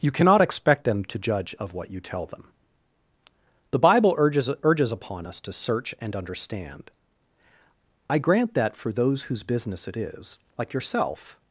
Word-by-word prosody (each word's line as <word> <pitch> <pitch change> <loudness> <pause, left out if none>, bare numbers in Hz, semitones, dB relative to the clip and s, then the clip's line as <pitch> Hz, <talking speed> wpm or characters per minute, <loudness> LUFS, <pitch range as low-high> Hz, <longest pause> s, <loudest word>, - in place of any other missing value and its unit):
"You 145 - +1
cannot 180 +8 +6
expect 150 -4 +4
them 105 -6 -1
to - - -8
judge 100 -3 -3
of 100 -4 -10
what 90 +2 -10
you 95 -1 -11
tell 85 - -8
them." - - -18 1.2
"The - - 0
Bible 200 +2 +6
urges 145 -3 +2
urges 150 -6 +3
upon 90 -6 -10
us 90 -1 -8
to 100 - -11
search 120 +1 +3
and 110 -3 -9
understand." 90 -2 -8 1.2
"I 155 +3 +2
grant 210 - +2
that 110 - -1
for 115 - -6
those 135 +4 +1
whose 120 -6 -4
business 115 -7 -1
it - - -11
is, - - -7 0.2
like - - -7
yourself." - - -2
120 Hz, 165 wpm, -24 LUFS, 100-150 Hz, 1.2 s, cannot